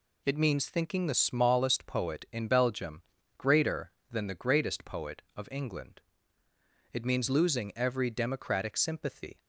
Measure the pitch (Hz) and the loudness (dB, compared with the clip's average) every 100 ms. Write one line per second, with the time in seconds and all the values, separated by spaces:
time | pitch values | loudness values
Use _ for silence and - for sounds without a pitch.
0 | _ _ - 147 156 143 - 175 165 185 | _ _ -2 2 2 2 0 -2 -2 -2
1 | 175 120 - 123 123 127 131 - - 110 | 0 0 0 4 4 4 2 -2 -2 -2
2 | 87 76 - 113 110 127 123 107 85 78 | -2 -4 -8 -6 2 4 4 0 -8 -10
3 | _ _ _ _ 131 156 123 78 85 _ | _ _ _ _ 4 4 4 -2 -6 _
4 | _ 117 101 92 123 147 113 - - 90 | _ -4 -4 -4 0 2 0 -4 -6 -4
5 | 76 73 _ - 104 143 131 87 65 - | -6 -10 _ -12 -8 -6 -6 -8 -10 -18
6 | _ _ _ _ _ _ _ _ _ 123 | _ _ _ _ _ _ _ _ _ -4
7 | 117 127 123 135 175 131 104 - 127 131 | 0 0 2 2 4 0 -4 -2 -2 0
8 | 127 113 120 131 - 98 107 - - 160 | -2 0 -2 -4 -2 -2 -2 -4 -4 -4
9 | 135 - - - | -6 -8 -14 -14